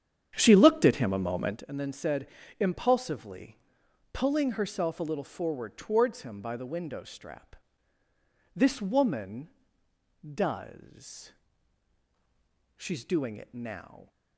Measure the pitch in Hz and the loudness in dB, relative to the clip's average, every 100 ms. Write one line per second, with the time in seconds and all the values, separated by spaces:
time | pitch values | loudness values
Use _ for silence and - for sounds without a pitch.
0 | _ _ _ - - 196 302 311 143 - | _ _ _ 2 8 12 10 8 4 4
1 | 107 95 90 90 107 101 - 143 139 135 | 0 0 -2 -2 -4 -6 -10 -8 -8 -6
2 | 165 143 131 - - - 190 175 247 247 | -4 -4 -6 -20 -20 -4 -2 0 2 2
3 | - 131 110 95 98 - _ _ _ _ | 0 -8 -8 -14 -16 -20 _ _ _ _
4 | _ - 269 294 277 220 196 - 170 160 | _ -2 0 2 0 -2 -6 -2 -4 -2
5 | 160 147 135 - 165 139 110 - - 214 | -4 -4 -8 -6 -4 -4 -8 -12 0 2
6 | 240 - 123 101 113 120 127 170 165 107 | 2 -2 -14 -10 -8 -8 -6 -8 -6 -10
7 | - - 82 65 _ - _ _ _ _ | -12 -16 -16 -18 _ -20 _ _ _ _
8 | _ _ _ _ _ 170 262 - 190 262 | _ _ _ _ _ 0 0 2 0 2
9 | 262 123 95 113 160 _ _ _ _ _ | 2 0 -6 -10 -14 _ _ _ _ _
10 | _ _ 151 143 180 95 - - - - | _ _ -14 -4 -2 -4 -12 -18 -20 -20
11 | 131 - - _ _ _ _ _ _ _ | -20 -20 -20 _ _ _ _ _ _ _
12 | _ _ _ _ _ _ _ _ - 156 | _ _ _ _ _ _ _ _ -8 -8
13 | - 175 127 107 - 123 117 92 - - | -2 -2 -2 -10 -14 -12 -10 -10 -14 -20
14 | - _ _ | -20 _ _